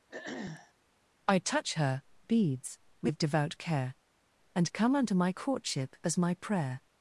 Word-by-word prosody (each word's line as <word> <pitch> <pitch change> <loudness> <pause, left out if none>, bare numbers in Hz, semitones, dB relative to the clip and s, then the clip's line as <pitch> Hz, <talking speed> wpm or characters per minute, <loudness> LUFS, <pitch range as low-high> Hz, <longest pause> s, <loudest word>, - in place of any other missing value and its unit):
I 195 -2 +7
touch 290 - 0
her, 135 -3 +1 0.2
beads, 150 - +1 0.2
with 150 - 0
devout 155 -3 +1
care, 135 -6 -2 0.6
And 175 -2 +3
come 240 +6 +4
unto 235 -8 +2
my 180 0 +4
courtship 185 - -2
as 175 -1 +1
my 175 0 +3
prayer. 155 -11 -2
175 Hz, 130 wpm, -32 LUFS, 140-200 Hz, 0.6 s, I